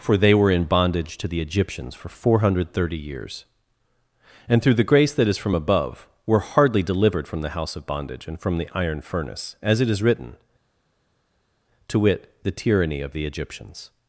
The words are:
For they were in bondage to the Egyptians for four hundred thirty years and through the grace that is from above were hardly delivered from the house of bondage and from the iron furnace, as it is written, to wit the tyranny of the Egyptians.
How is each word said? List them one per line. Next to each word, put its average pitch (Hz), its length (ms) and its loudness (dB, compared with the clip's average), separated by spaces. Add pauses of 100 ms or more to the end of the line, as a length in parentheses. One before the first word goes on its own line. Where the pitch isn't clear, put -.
For 107 160 2
they 104 160 6
were 101 160 6
in 87 140 2
bondage 87 560 -2
to - 80 -6
the 82 140 -4
Egyptians 78 520 -4
for - 160 -16
four 113 300 2
hundred 95 340 0
thirty 85 240 -2
years 69 480 -12 (1040)
and 117 140 4
through 135 100 4
the 110 180 2
grace 147 220 4
that 120 140 2
is 101 100 0
from 98 180 -2
above 80 540 -2 (180)
were 110 300 0
hardly 123 260 4
delivered 92 460 0
from 80 140 -8
the 76 140 -8
house 80 200 -6
of 80 100 -12
bondage 71 400 -8
and 80 140 -10
from 87 180 -2
the 85 160 -4
iron 82 280 -4
furnace, - 600 -8
as 110 200 0
it 120 80 0
is 101 120 -2
written, 104 360 -2 (1500)
to 113 100 0
wit 104 340 0 (120)
the 98 80 -2
tyranny 87 480 0
of 71 120 -8
the 76 140 -6
Egyptians. - 640 -12 (200)